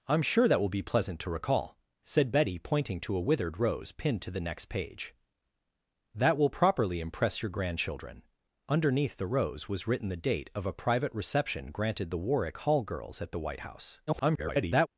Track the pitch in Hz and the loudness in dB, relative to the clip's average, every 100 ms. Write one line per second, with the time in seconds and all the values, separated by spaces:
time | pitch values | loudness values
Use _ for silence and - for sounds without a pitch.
0 | - 160 151 - 247 117 98 98 - 117 | 2 2 4 6 6 6 4 0 2 2
1 | 95 82 - 82 - 127 - _ _ _ | 2 -4 -4 -4 0 0 0 _ _ _
2 | - - 131 139 131 90 - 147 143 87 | 0 2 4 2 0 -2 -2 -2 0 -4
3 | - 95 98 151 85 82 117 71 - - | 0 0 2 2 0 0 0 0 -6 -4
4 | 151 107 - 92 85 80 - 98 80 - | -2 -2 -2 -4 -4 -6 -6 -6 -6 -10
5 | - _ _ _ _ _ _ _ _ _ | -14 _ _ _ _ _ _ _ _ _
6 | _ 104 135 147 143 - 180 - 101 87 | _ 2 2 4 2 4 4 4 0 0
7 | 82 - 110 - 107 92 90 85 - 71 | -4 0 0 0 -4 -2 -2 -2 -4 -6
8 | 60 - _ _ _ _ - 156 156 131 | -10 -14 _ _ _ _ 0 2 4 2
9 | 143 - 92 131 85 69 - 98 110 123 | 0 -2 -2 0 0 -4 -4 -4 0 -2
10 | 101 87 131 92 - - 95 - - 123 | -2 -2 -2 -2 -4 -4 -4 -2 0 0
11 | 143 110 - 139 - - 65 - 107 104 | 0 -2 0 0 0 -6 -8 -2 -2 -2
12 | 87 85 95 139 82 - - 151 104 80 | -2 -2 0 0 0 -4 0 0 0 -8
13 | 55 - 85 87 76 64 69 - - - | -6 -6 -4 -4 -4 -6 -10 -10 -10 -8
14 | - - 147 160 - - 87 123 160 | -4 0 0 0 0 0 2 2 2